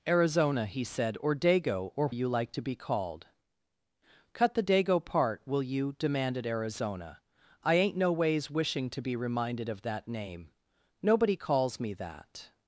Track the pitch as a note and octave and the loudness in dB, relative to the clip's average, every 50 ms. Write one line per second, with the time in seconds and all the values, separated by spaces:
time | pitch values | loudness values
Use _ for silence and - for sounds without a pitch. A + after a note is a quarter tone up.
0 | _ D#3 F3 F3 E3+ E3 D3 E3+ D#3 C#3+ C#3+ B2 A2 G2 F2 C3 A#2+ - - - | _ 2 4 4 4 4 4 2 2 4 2 0 -2 -2 -2 -4 -6 -4 -2 0
1 | A#2+ A2+ G#2 - - D3+ D3+ C#3 - F3 F3+ F#3 D3+ D3 G2+ F#2 F#2+ F#2+ _ C#3 | 0 0 -2 -2 -2 -2 -2 2 4 4 4 4 2 0 -2 -2 -4 -6 _ -2
2 | D3+ C#3 A#2+ A#2+ B2+ B2 B2 A#2 A#2+ - - C#3 A#2+ C3+ B2 _ - - B2+ G#2+ | -2 -2 0 -2 -2 0 0 0 -2 -2 -6 -6 -4 -4 -6 _ -4 -4 -2 -2
3 | F#2+ F2 D#2+ D#2 - _ _ _ _ _ _ _ _ _ _ _ _ _ _ _ | -2 -4 -8 -12 -16 _ _ _ _ _ _ _ _ _ _ _ _ _ _ _
4 | _ _ - _ _ _ _ - A#3+ A#3 - A#3 G3+ G3 F#3+ F#3+ F#3+ F#3+ F#3 E3+ | _ _ -20 _ _ _ _ 2 2 2 2 0 2 4 4 4 4 4 2 2
5 | - - - E3 C3+ A2+ G#2+ - _ C3 C3+ C#3 C3+ B2+ C3+ C3+ C#3 C#3 C#3+ _ | 0 0 2 2 2 2 0 -4 _ -2 0 0 0 0 -2 -2 -2 -2 -2 _
6 | - D3 C#3+ C#3 C3 C3 B2 B2+ A#2 A#2 A2+ A2+ A2+ A2+ G#2+ - B2 G#2 G2 F2+ | 0 0 2 0 0 -2 -2 -2 -4 -2 -2 -2 -2 -4 -4 -2 -4 -4 -4 -6
7 | E2+ D#2+ D2 - _ _ _ _ _ _ _ _ _ D#3 E3 F3 F#3+ G#3 - F3+ | -8 -12 -16 -20 _ _ _ _ _ _ _ _ _ 2 4 4 4 2 2 2
8 | F#3 F3+ E3+ D#3+ E3+ D#3+ D#3 D3+ C#3+ - C#3+ D#3+ D#3+ - - C#3+ C3 B2 - C#3 | 2 2 2 2 2 2 2 0 -2 -2 -2 -2 -2 0 -2 -2 -4 -4 -4 -6
9 | B2 C3 B2 A#2 B2 A#2+ A#2+ A#2+ A#2 A#2+ A#2+ A#2 A2+ A2+ G#2+ G2 - A#2+ G#2+ G#2+ | -4 -4 -2 -2 -2 -2 0 -2 -2 -2 -2 -4 -4 -4 -6 -6 -4 -6 -6 -6
10 | - A2+ A#2 A2 G#2 F#2+ F2 E2+ E2+ D#2 _ _ _ _ _ _ _ _ _ _ | -6 -8 -8 -6 -6 -8 -10 -12 -14 -16 _ _ _ _ _ _ _ _ _ _
11 | - G3+ A3 A3 A#3 G#3 G3 - - - D3 C3 C3 B2+ - - B2 G#2+ G2 - | 2 2 4 4 4 0 0 -2 0 0 2 2 2 0 -2 -4 -6 -6 -4 -6
12 | F#2+ E2+ D#2 D2 - _ _ - - - _ _ _ | -8 -10 -10 -14 -18 _ _ -20 -20 -20 _ _ _